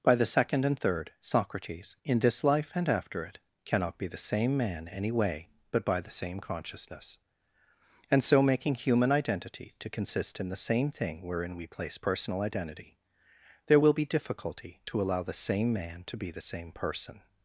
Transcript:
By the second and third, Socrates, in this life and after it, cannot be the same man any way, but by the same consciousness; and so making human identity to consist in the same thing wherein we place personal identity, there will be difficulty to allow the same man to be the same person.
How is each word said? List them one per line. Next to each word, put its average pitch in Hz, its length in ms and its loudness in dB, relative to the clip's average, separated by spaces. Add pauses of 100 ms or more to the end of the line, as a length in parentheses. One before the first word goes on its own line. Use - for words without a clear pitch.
By 123 120 8
the 120 100 4
second 131 400 2
and 143 140 0
third, 85 400 0
Socrates, - 840 -4
in 123 140 2
this 120 220 4
life 147 320 2
and 175 140 -2
after 92 380 -2
it, - 120 -18 (280)
cannot 90 320 0
be 95 100 -6
the - 160 -6
same 117 320 0
man 87 320 -2
any 101 240 -4
way, 92 380 -2 (220)
but 110 120 0
by 90 160 2
the 87 100 -12
same 92 300 -4
consciousness; - 800 -8 (920)
and 139 140 6
so 139 180 8
making 135 340 2
human 123 360 4
identity - 640 -4
to - 120 -10
consist - 500 -4
in 95 80 -4
the 95 180 -2
same 127 240 2
thing 85 300 -6
wherein 87 340 -4
we 85 140 -10
place - 300 -6
personal 95 420 0
identity, 92 560 -6 (680)
there 147 140 8
will 151 160 8
be 151 120 0
difficulty - 800 -6
to 107 160 0
allow 92 220 0
the 92 100 -6
same 113 400 0
man 85 300 -6
to - 140 -10
be 98 120 -6
the - 140 -8
same 85 320 -6
person. - 480 -6 (240)